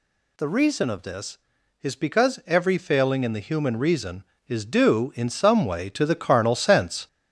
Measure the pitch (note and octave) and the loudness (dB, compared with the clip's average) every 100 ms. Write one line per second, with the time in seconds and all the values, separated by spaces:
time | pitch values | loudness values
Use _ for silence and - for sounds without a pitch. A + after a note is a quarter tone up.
0 | _ _ _ _ D3 G#3+ D4+ - C3 G2 | _ _ _ _ -4 0 0 0 -4 -4
1 | G2 F#2 - - _ _ _ _ C#3+ - | -8 -10 -12 -16 _ _ _ _ -10 -6
2 | D3+ G#3+ C4 B3+ - F3 F3+ F#3 - C#3 | -2 2 0 -2 0 0 2 -2 0 2
3 | C3 C3+ B2 A2 - D#3 D3 A2+ D3+ D#3+ | 2 0 -2 -4 -4 -2 -2 0 0 0
4 | F#2 F2+ _ _ _ A#2 G#2 A3+ C4 A2+ | -4 -12 _ _ _ -8 -2 2 4 4
5 | B2+ - A#2+ - G3+ A#3 A#2 F2 F#2+ - | 0 -4 -6 2 2 2 0 -4 -6 -4
6 | D3+ D#3+ - B2+ A2+ A#2+ - F#3 F2+ - | -2 -2 2 4 4 0 2 2 2 -10
7 | - _ _ | -14 _ _